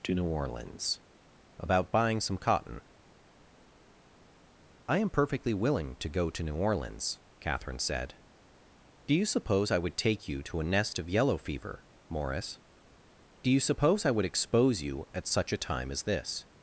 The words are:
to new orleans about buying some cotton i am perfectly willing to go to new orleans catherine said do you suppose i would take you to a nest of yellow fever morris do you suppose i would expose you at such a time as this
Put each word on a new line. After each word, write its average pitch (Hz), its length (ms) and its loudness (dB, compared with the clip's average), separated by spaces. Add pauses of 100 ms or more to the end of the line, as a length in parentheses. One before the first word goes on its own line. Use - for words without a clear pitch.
to 92 120 0
new 90 100 0
orleans 67 720 -4 (600)
about 92 320 2
buying 110 280 4
some 98 200 -2
cotton 80 420 0 (2000)
i 139 100 2
am 208 140 0
perfectly 139 420 0
willing 95 440 0
to - 120 -6
go 82 220 0
to - 100 -6
new 78 140 -2
orleans 76 640 -2 (200)
catherine 65 380 -4
said 64 380 -4 (920)
do 143 80 4
you 190 100 2
suppose 104 480 2
i 90 60 2
would 85 180 -2
take - 320 0
you 69 140 -4
to - 180 -4
a 80 100 0
nest 101 280 0
of 82 100 -6
yellow 107 280 2
fever - 480 -8 (240)
morris 76 500 -4 (840)
do 127 80 2
you 135 80 6
suppose 151 460 2
i 147 60 4
would 107 140 2
expose 117 560 2
you 71 320 -6
at - 140 -6
such - 240 0
a - 120 -2
time 65 280 -4
as 69 120 -6
this - 420 -4 (180)